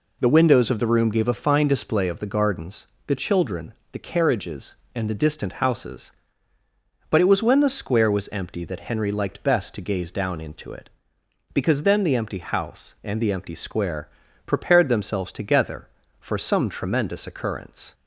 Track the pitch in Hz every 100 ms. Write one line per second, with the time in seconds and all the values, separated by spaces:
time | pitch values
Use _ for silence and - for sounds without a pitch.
0 | _ _ 123 156 165 135 117 110 113 117
1 | 113 107 110 120 151 143 151 139 - 107
2 | 92 85 104 107 107 90 85 - - _
3 | - - - 196 135 87 80 - _ 110
4 | - 175 160 117 87 71 - - _ 120
5 | 110 107 151 - 98 - 131 120 64 64
6 | - _ _ _ _ _ _ _ _ _
7 | _ 156 185 196 226 277 285 - - 120
8 | 110 104 - 104 90 87 87 92 - 113
9 | 104 104 101 - 139 117 - - 90 95
10 | 87 - 95 85 80 76 - 53 - _
11 | _ _ _ _ _ - 165 143 175 208
12 | 185 127 107 90 - 101 80 - - _
13 | 101 107 107 95 - 82 - 110 95 76
14 | - _ _ _ - 143 - 175 151 113
15 | - 101 92 - 104 143 104 76 - _
16 | _ _ - 107 - 196 113 - 95 120
17 | 120 - - - 107 69 50 - - _